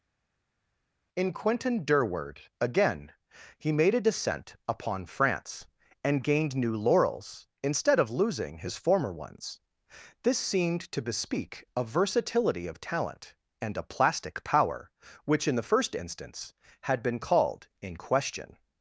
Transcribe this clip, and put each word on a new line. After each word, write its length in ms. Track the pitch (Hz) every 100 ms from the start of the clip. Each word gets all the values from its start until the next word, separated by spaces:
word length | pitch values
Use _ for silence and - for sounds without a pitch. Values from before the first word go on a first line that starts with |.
| _ _ _ _ _ _ _ _ _ _ _
In 200 | - 185
Quentin 500 | 170 214 240 254 233
Durward, 560 | 143 147 113 87 71 73 - _
again, 500 | 123 127 185 80 78 _ _ - - _
he 140 | 151
made 200 | 151 170
a 60 | 233
descent 560 | 214 - - 73 - - -
upon 400 | 113 - 95 87
France, 640 | - 135 90 - - - _ _ _ 143
and 180 | 143
gained 320 | 135 147 156 131
new 180 | 117
laurels, 760 | 110 110 175 104 - - - - _
instead 380 | 139 147 285 254
of 100 | 117
losing 500 | 127 226 127 78 82
his 180 | 95 -
former 340 | - 190 117
ones. 480 | 80 64 50 - - _ _ _ - - _
This 160 | 233 269
seemed 500 | - 190 175 170 -
to 80 | -
bespeak 640 | 120 110 - - 90 - - -
a 80 |
versatility 840 | 117 139 190 240 - 233 214 87 87
of 140 | 80
talent 560 | - 165 95 - - _ _ _
and 160 | 113 92
a 60 |
plastic 600 | - - 135 160 - -
power, 480 | - 151 101 62 - _ - -
which 240 | - 147 -
in 80 | 123
the 100 |
first 300 | - 240 240
instance 580 | - 87 - - - - _ _ _
had 200 | - 131
been 160 | 117 117
called 500 | - 175 80 50 - _
in 160 | 98
question. 640 | 85 - 131 - - - - _ _